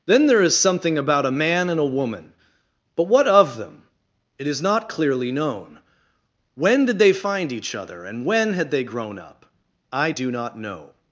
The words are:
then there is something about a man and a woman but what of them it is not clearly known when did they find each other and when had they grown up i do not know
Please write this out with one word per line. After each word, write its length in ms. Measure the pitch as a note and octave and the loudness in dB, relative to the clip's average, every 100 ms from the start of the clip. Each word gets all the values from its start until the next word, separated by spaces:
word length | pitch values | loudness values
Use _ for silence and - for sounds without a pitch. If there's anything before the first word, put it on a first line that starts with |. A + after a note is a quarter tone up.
then 200 | - A#3+ D4+ | 4 4 6
there 140 | A#3 | 6
is 160 | F3 - | 4 4
something 400 | F#3+ F3+ E3+ D#3 | 2 2 0 0
about 300 | C#3+ C#3+ C3+ | 0 0 0
a 40 | |
man 380 | C3+ D#3 F3 F3+ | 0 0 0 0
and 100 | E3 | 0
a 60 | |
woman 480 | C#3+ C3 B2+ G2 D#2 _ _ _ _ _ _ | 0 0 -4 -6 -14 _ _ _ _ _ _
but 120 | - F3 | -4 2
what 200 | B3+ C#4 | 4 6
of 300 | G3 D#3+ A#2+ | 6 4 -2
them 260 | G2+ G2+ _ _ _ _ _ - | -14 -16 _ _ _ _ _ -8
it 80 | C#3 | -6
is 140 | C3+ | -2
not 280 | F3+ G#3+ A3 | 0 -2 -2
clearly 420 | - D3+ B2+ B2 | -2 0 0 -2
known 480 | C3+ D3+ G#2 E2 - _ _ _ _ _ _ _ | -2 -4 -6 -14 -20 _ _ _ _ _ _ _
when 300 | - F3 C4+ | -2 2 2
did 120 | B3+ G3 | 2 4
they 160 | G3+ | 4
find 380 | F#3+ G3+ G3 D#3+ | 4 -2 -4 -4
each 240 | A#2+ - | -6 -8
other 300 | G#2+ F2+ F2 | -10 -12 -14
and 200 | F2+ A2+ | -12 -6
when 280 | C3+ A3+ A3 | -2 0 0
had 180 | F3+ D3+ | -2 -2
they 120 | C#3+ | -4
grown 360 | A#2+ A#2 G#2+ G2 | -4 -8 -8 -10
up 260 | D#2+ _ _ _ _ _ _ | -16 _ _ _ _ _ _
i 200 | C3+ D#3 | -4 -4
do 220 | D3 B2+ | -2 -6
not 280 | B2 A#2+ G#2+ | -4 -8 -8
know 320 | A2 F2 D2 _ _ | -12 -12 -16 _ _